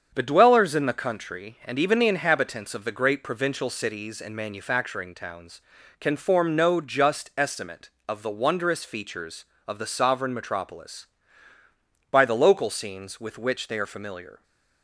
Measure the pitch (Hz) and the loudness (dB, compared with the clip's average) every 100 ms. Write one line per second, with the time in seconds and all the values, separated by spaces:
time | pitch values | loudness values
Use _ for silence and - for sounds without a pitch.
0 | _ - 123 151 240 240 185 151 139 - | _ -6 2 8 10 8 4 0 -2 -2
1 | 131 104 - 90 101 - - 123 180 226 | -6 -6 -10 -12 -14 -14 -6 -2 2 4
2 | 233 185 165 151 131 113 101 113 110 104 | 4 2 2 2 2 -4 -8 -8 -8 0
3 | 131 143 - 113 135 135 127 - 117 107 | 0 0 -6 -2 -2 -2 -6 -4 -4 -6
4 | 107 107 107 110 107 98 - 123 120 101 | -10 -10 -10 -8 -8 -10 -2 -2 -2 -10
5 | 90 87 90 85 82 - _ - - _ | -10 -12 -12 -12 -18 -20 _ -20 -20 _
6 | 143 147 - 180 170 156 170 175 135 123 | -2 -2 2 4 4 4 4 2 -2 2
7 | 143 147 - - 139 - 90 82 - _ | 2 2 -8 -4 -4 -4 -12 -14 -20 _
8 | - 107 110 104 135 180 175 160 - 113 | -8 -6 -6 0 0 0 -2 -2 -6 -10
9 | 101 - 82 - - _ - 104 107 - | -8 -10 -10 -14 -20 _ -10 -8 -6 0
10 | 127 127 131 120 - 101 90 85 - - | 2 2 -2 -6 -4 -4 -4 -14 -16 -18
11 | - _ _ _ - - _ _ _ _ | -20 _ _ _ -20 -20 _ _ _ _
12 | _ 135 127 113 165 196 113 - 104 95 | _ 4 6 6 6 6 2 -4 -8 -10
13 | 95 - 110 - 120 127 - 110 101 101 | -14 -10 -10 -4 -4 -4 -6 -6 -6 -6
14 | 104 90 87 - _ _ _ _ | -12 -12 -14 -20 _ _ _ _